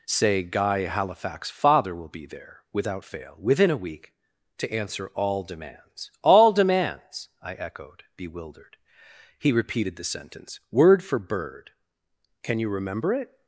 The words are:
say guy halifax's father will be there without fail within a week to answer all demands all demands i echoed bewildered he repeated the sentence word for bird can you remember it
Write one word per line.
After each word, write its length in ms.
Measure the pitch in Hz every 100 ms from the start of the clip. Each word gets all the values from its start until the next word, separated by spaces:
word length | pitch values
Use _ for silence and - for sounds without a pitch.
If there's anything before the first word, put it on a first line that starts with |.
say 380 | - - 110 98
guy 420 | 87 101 101 101
halifax's 640 | 87 101 98 92 95 82 -
father 440 | - 143 151 95
will 120 | 85 80
be 180 | 82
there 380 | 71 71 - - _
without 320 | 104 101 98
fail 340 | - 73 67 73
within 320 | 101 135 190
a 60 | 135
week 360 | 90 78 - _ _ _ _ -
to 140 | -
answer 360 | 110 101 - 98
all 340 | - 101 98
demands 680 | 90 82 73 - _ - - _
all 280 | 151 196 226
demands 760 | 202 190 185 139 69 _ - - _
i 140 | 92
echoed 480 | 92 85 - 73 80 _ -
bewildered 600 | 87 85 80 73 - _ _ _ - - - _
he 120 | 147
repeated 420 | 117 113 120 95
the 80 | 85
sentence 560 | 85 - 71 - - - _
word 320 | 113 170 190
for 160 | - 123
bird 520 | 95 101 73 67 - _ _ _ _ _ _ _
can 160 | - 113
you 100 | 113
remember 440 | 98 95 101 160
it 240 | 262 247 _